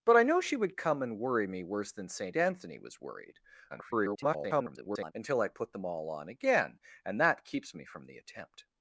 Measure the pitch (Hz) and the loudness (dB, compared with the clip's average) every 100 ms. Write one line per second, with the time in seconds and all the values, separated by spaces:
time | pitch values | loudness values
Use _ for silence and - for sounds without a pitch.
0 | - 233 240 349 359 277 196 - 165 143 | 10 8 8 4 2 -2 -2 0 0 0
1 | 123 104 123 120 98 92 87 104 101 - | 0 -2 0 2 2 -2 -2 -4 -4 -8
2 | 90 - 95 151 175 185 90 67 62 - | -10 -8 -4 0 0 0 -12 -14 -16 -14
3 | 67 52 - - _ - - - - 113 | -12 -12 -16 -20 _ -20 -16 -16 -2 2
4 | 101 101 143 160 147 151 120 - - 104 | 2 2 0 0 0 0 0 -10 -6 -6
5 | 82 113 113 127 101 - 113 104 90 82 | -6 -8 -2 0 0 -2 -8 -4 -4 -4
6 | 78 76 76 120 269 220 78 - - - | -4 -6 -8 -2 2 2 0 -8 -20 -12
7 | - 104 165 - - 139 - 82 67 85 | -8 2 2 2 -4 -8 -8 -16 -14 -16
8 | 64 64 - - - - _ _ | -16 -20 -18 -16 -16 -18 _ _